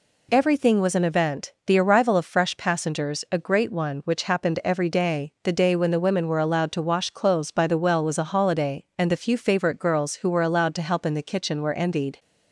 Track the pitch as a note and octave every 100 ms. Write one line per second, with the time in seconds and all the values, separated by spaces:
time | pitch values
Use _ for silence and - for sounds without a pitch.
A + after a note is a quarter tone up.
0 | _ _ _ B3 D4+ D4 A#3+ G#3+ F#3 F3+
1 | F3 E3+ D#3+ C#3 - _ - F#3+ F#3 G#3
2 | A#3+ F#3+ E3 F#3 F3+ - F#3 E3+ E3 D#3
3 | D3 D3 - F3+ - G3 A#3 E3+ D3+ C#3
4 | - E3 - F3 F3 D#3+ - F3+ F3 F3+
5 | F3 D3+ D3 _ - F3 F3+ F3 F3 E3+
6 | F#3 F#3+ E3 D#3+ D#3 E3 D#3+ - D#3+ E3+
7 | - - G3 F3 D3+ - D#3+ E3 F3 E3
8 | D#3 D3+ D#3 G3 G3 D#3+ C#3+ C#3 _ -
9 | F3 F3 - A#3+ - G3 E3+ D3+ F3 D#3
10 | D3 - F3+ F3 E3 E3+ E3 D#3+ D#3+ F3
11 | D#3+ D3+ - G3 - D3+ D3+ - F3 D#3+
12 | C#3 - _ _ _